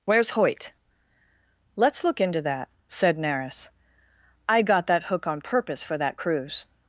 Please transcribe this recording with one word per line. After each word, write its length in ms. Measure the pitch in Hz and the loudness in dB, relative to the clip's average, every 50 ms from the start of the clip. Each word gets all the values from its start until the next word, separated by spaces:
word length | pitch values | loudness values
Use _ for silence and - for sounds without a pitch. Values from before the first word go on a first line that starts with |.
| _ | _
Where's 280 | - 214 233 226 - | 2 2 2 2 2
Hoyt?" 400 | - 220 196 139 - - - - _ _ _ _ _ _ _ _ _ _ _ _ _ _ _ _ _ _ _ _ _ | 2 2 2 2 2 -4 -14 -18 _ _ _ _ _ _ _ _ _ _ _ _ _ _ _ _ _ _ _ _ _
"Let's 280 | 202 226 294 - - - | 2 2 2 2 2 -2
look 160 | 349 - - | -2 0 0
into 220 | 190 185 170 160 | -2 0 0 -2
that," 280 | 147 147 139 131 - _ _ _ _ | -2 -2 -4 -4 -8 _ _ _ _
said 320 | _ - - 196 175 160 160 | _ 0 2 2 2 2 2
Nares. 500 | 156 151 143 135 131 131 - - - - _ _ _ _ _ _ _ _ _ _ _ _ _ _ _ - | -2 -4 -2 -4 -6 -6 -6 -8 -8 -8 _ _ _ _ _ _ _ _ _ _ _ _ _ _ _ 2
"I 140 | 220 233 220 | 2 2 4
got 240 | 190 202 180 175 | 4 4 2 4
that 160 | - 175 170 - | 2 0 0 2
hook 240 | - 190 175 - | -2 -4 -4 -2
on 140 | 170 151 147 | -4 -6 -6
purpose 420 | - - 247 254 233 - 147 - - | -6 0 0 0 0 0 -6 -6 -4
for 120 | - 160 147 | -4 -4 -2
that 180 | 147 135 - | -2 -4 -4
cruise." 520 | - - 175 160 143 131 147 - - - _ _ _ _ | -4 -2 0 0 0 -2 -4 -8 -8 -8 _ _ _ _